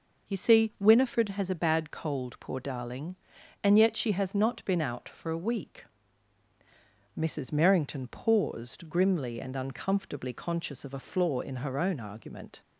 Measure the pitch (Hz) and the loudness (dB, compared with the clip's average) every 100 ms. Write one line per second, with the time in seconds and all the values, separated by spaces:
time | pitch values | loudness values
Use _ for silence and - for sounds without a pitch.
0 | _ _ _ 196 - 226 220 _ 196 233 | _ _ _ -4 6 6 6 _ 6 6
1 | 262 - 202 196 180 175 165 160 156 - | 4 0 -2 -2 -2 0 2 2 -2 -6
2 | 156 139 127 - - 131 139 123 123 127 | -4 -2 -4 -8 -8 -6 -4 -6 -6 -6
3 | 160 185 _ - - _ 202 208 220 - | -8 -10 _ -20 -20 _ 6 6 6 4
4 | 226 190 190 196 220 - - 175 139 120 | -2 0 0 2 0 0 -2 0 0 -4
5 | - - 165 165 185 240 - - - _ | -10 -10 -6 -4 -2 -4 -6 -16 -20 _
6 | _ _ _ _ _ _ _ _ _ _ | _ _ _ _ _ _ _ _ _ _
7 | _ - 156 - 131 147 170 190 143 135 | _ -4 -2 -2 -2 2 4 4 0 -6
8 | 127 - - 226 160 - 120 - 156 175 | -8 -4 2 2 2 -6 -10 -14 -4 2
9 | 190 180 127 117 127 131 131 - - 196 | 2 2 -2 -6 -6 -4 -6 -4 -2 -2
10 | - - 127 123 - 170 - 135 139 131 | -2 -6 -6 -6 -4 -4 -4 -10 -8 -10
11 | - 185 175 127 - 127 139 135 180 151 | -4 0 2 0 -2 -4 -4 -2 -2 -2
12 | 107 107 - 107 - - _ | -6 -10 -12 -12 -12 -16 _